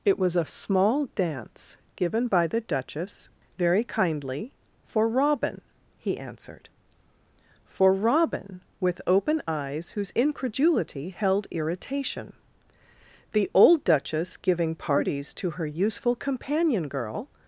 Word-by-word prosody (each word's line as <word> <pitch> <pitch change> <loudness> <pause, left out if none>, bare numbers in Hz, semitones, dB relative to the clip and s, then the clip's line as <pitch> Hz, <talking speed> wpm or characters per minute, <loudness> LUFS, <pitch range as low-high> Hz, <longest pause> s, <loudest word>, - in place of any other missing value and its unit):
"It 200 - +4
was 180 -2 +1
a 170 -3 +2
small 205 - +2
dance 155 - -3 0.2
given 220 +7 0
by 175 -6 +3
the 225 - 0
Duchess, 175 - -5 0.3
very 180 +5 +3
kindly, 155 - -2 0.3
for 220 0 +1
Robin," 270 +4 +1 0.3
he - - -3
answered. - - -12 1.0
"For 190 0 +4
Robin!" 205 - +1 0.2
with 180 -2 0
open 290 - +2
eyes 155 0 -4
whose 200 -3 -4
incredulity 260 - +1
held 195 +1 0
irritation. 180 - -4 1.0
"The 210 -2 +2
old 310 - +8
Duchess 160 +1 +1
giving 170 -3 +1
parties 140 -2 -1
to 180 - -3
her 160 -1 -4
'useful 205 +9 0
companion' 275 - 0
girl! 135 - -5
190 Hz, 115 wpm, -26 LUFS, 165-235 Hz, 1.0 s, old